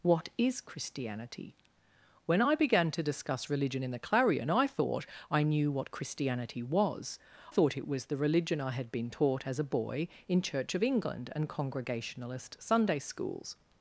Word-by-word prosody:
What 170 Hz, -2 st, +4 dB
is 250 Hz, +1 st, +2 dB
Christianity? 120 Hz, -6 st, -8 dB, 0.7 s
When 170 Hz, +5 st, +4 dB
I 290 Hz, +5 st, +6 dB
began 235 Hz, -, +5 dB
to 165 Hz, +2 st, -2 dB
discuss 145 Hz, -2 st, -3 dB
religion 135 Hz, -2 st, 0 dB
in 130 Hz, -, -3 dB
the 120 Hz, -, -6 dB
Clarion 235 Hz, -, +3 dB
I 265 Hz, +4 st, +5 dB
thought 275 Hz, -1 st, -1 dB, 0.2 s
I 150 Hz, -1 st, +4 dB
knew 150 Hz, -1 st, +3 dB
what 135 Hz, -1 st, -4 dB
Christianity 125 Hz, -3 st, -4 dB
was. 185 Hz, +11 st, 0 dB, 0.3 s
thought -, -, +4 dB
it -, -, -6 dB
was 135 Hz, -2 st, -3 dB
the 145 Hz, -, -2 dB
religion 160 Hz, +2 st, +2 dB
I 130 Hz, -1 st, -2 dB
had 125 Hz, -2 st, -5 dB
been 120 Hz, -1 st, -4 dB
taught 135 Hz, +3 st, +1 dB
as 130 Hz, +1 st, -4 dB
a 145 Hz, -3 st, -2 dB
boy 130 Hz, +9 st, -1 dB, 0.2 s
in 180 Hz, 0 st, +4 dB
Church 140 Hz, -8 st, -2 dB
of 185 Hz, -, -1 dB
England 225 Hz, -, 0 dB
and 155 Hz, 0 st, -1 dB
Congregationalist 125 Hz, -3 st, -6 dB
Sunday 220 Hz, -9 st, +3 dB
schools. 370 Hz, -, -7 dB
145 Hz, 170 wpm, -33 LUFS, 130-180 Hz, 0.7 s, I